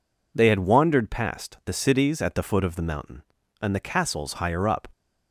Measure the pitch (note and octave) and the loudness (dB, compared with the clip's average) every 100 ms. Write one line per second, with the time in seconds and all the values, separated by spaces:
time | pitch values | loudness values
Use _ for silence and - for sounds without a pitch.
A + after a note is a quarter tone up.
0 | _ _ _ - A2+ G2+ F2+ B2 E3 C#3+ | _ _ _ 4 4 4 4 4 6 2
1 | G#2+ - G#2+ - - - - - - C3 | 0 -4 -4 -6 -14 -12 -8 -2 2 2
2 | C#3 D#3 F2 - - G2+ F#2 E2+ E2 D2 | 2 0 -2 -2 0 0 0 -2 -4 -6
3 | - B1+ _ _ _ _ G#2 G2 - F3+ | -10 -18 _ _ _ _ -2 -2 -2 -4
4 | E3 - D2 - F2 E2+ G#2 F2 - _ | -2 -6 -8 -4 -4 0 -2 -2 -6 _
5 | _ _ _ | _ _ _